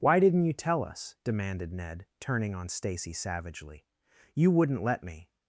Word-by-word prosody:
"Why 170 - +7
didn't 180 -2 +7
you 160 - +2
tell 165 +3 0
us?" - - -10
demanded 95 -6 -3
Ned, 85 +1 -9 0.2
turning 110 -7 -2
on 90 0 -9
Stacy 90 -3 -4
savagely. 85 -4 -7 0.5
"You 170 +5 +6
wouldn't 165 -8 +4
let 120 -1 0
me. 85 0 -14
100 Hz, 165 wpm, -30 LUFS, -, 0.5 s, Why